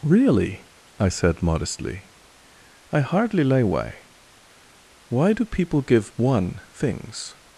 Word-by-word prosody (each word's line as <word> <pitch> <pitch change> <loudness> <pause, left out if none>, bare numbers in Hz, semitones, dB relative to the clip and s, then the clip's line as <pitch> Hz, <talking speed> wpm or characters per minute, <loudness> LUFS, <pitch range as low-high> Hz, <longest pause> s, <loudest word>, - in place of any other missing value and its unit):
"Really," 215 - +3 0.3
I 95 - +2
said 90 -1 0
modestly, 80 -2 -3 0.8
"I 150 - +3
hardly 190 - +1
lay 130 -2 +4
way 105 - -3 1.0
Why 160 - +3
do 230 +2 -1
people 175 -7 -1
give 120 -5 +2
one 120 -7 +1
things? - - -6
135 Hz, 110 wpm, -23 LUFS, -, 1.0 s, lay